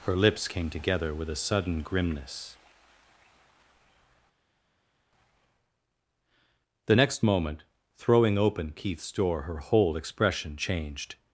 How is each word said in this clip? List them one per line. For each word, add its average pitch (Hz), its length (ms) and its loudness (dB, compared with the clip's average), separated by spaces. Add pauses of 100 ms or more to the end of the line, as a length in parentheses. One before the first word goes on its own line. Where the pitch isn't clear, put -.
Her 92 100 0
lips 101 320 4
came 82 240 -4
together 80 440 -2
with 78 140 -6
a 76 80 -6
sudden 90 460 -2
grimness. 82 760 -4 (4000)
The 110 100 8
next 131 280 4
moment, 87 420 0 (340)
throwing 117 400 4
open 101 340 0
Keith's - 400 -8
door, 87 300 -2
her 80 160 -8
whole 85 400 2
expression 82 580 -2
changed. 76 600 -6 (180)